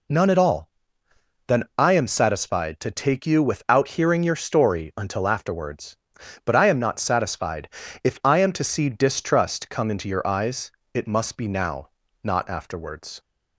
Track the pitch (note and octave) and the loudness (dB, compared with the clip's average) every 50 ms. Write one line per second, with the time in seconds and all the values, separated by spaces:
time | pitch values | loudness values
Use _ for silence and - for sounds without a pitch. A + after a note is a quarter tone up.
0 | _ _ C#3+ D#3+ F#3 G3 F#3 F3+ F#3 E3+ G2 D2 D2+ _ _ _ _ _ _ _ | _ _ 2 2 4 4 4 4 4 4 2 -2 -6 _ _ _ _ _ _ _
1 | _ _ _ _ _ _ _ _ _ - A#2+ A#2+ - _ _ - C#3 F3 F#3+ E3+ | _ _ _ _ _ _ _ _ _ 2 2 2 2 _ _ 2 4 4 4 4
2 | C3 G#2 - - A#2+ A2 G2+ - - - G2 F2+ E2 D#2+ D#2+ _ - A#2 - - | 2 0 2 2 4 4 2 0 -4 -4 -4 -4 -2 -4 -8 _ -8 -8 -8 -2
3 | - C#3 C3+ C3 - D#3+ D#3 D#3 D3 B2 G2+ - - - A#2+ C3+ C3+ - - - | -2 -2 -2 0 0 0 2 2 2 0 -2 -2 0 2 4 4 2 0 -2 0
4 | E3 E3 E3+ E3+ E3+ E3+ E3 - - - - D#3+ C#3 G#2+ F2+ E2 D#2+ D2+ _ - | 0 2 2 2 0 0 -2 -4 -6 0 2 4 4 4 2 -2 -6 -8 _ -10
5 | G2+ F#2 - G#2+ F#2+ G2 A2 G2+ _ - F2 E2 D#2 D2 D2+ - - - - _ | -10 -6 -4 -2 0 0 0 -2 _ -8 -8 -6 -8 -10 -10 -12 -18 -20 -20 _
6 | _ _ _ _ - - - - _ - A2 C3 F#3+ G#3+ E3 B2+ A#2+ A2 - - | _ _ _ _ -20 -20 -20 -6 _ 2 4 4 4 4 2 2 0 -2 -4 -4
7 | - - B2 A#2+ A2+ - - _ - E2 D#2+ D#2 C#2+ - - - - - - - | -2 0 0 0 0 -2 -6 _ -6 -6 -6 -8 -12 -14 -18 -18 -18 -18 -18 -2
8 | - C3 - - - C3+ D3 F3 F#3+ G3 F#3 - D3+ - - - D3+ C#3 A#2 - | -2 -2 -2 2 2 4 4 4 4 2 0 -4 -6 -4 -2 -2 -2 -2 0 2
9 | C3+ C3+ - - - - D#3 B2+ F#2+ - - - - _ - - A2+ A2 G#2 F#2+ | 2 2 2 -2 -2 2 2 2 2 2 -4 -10 -10 _ -6 -4 -2 -2 -4 -4
10 | - G2+ F#2+ F#2+ - G2+ G2 G2 G#2+ A#2+ C3 - - - _ _ _ _ _ B2 | -4 -4 -4 -2 -2 -2 -2 -2 -2 -4 -6 -8 -12 -14 _ _ _ _ _ -4
11 | - A2 G#2+ A2 A2 - - - A#2 G2+ G2 F#2+ F#2 E2+ C#2+ C2+ C#2+ _ _ _ | -4 0 -2 -2 -2 -2 -8 -6 -6 -4 -2 -2 -2 -2 -4 -8 -12 _ _ _
12 | _ _ _ _ - G#2+ F#2 F2+ - - F#2 E2 - _ - E2+ D#2+ D2+ D#2 D#2+ | _ _ _ _ -4 -2 -2 -2 -2 -4 -8 -10 -8 _ -12 -10 -10 -10 -12 -12
13 | - - - - _ _ _ _ _ _ _ | -14 -18 -18 -18 _ _ _ _ _ _ _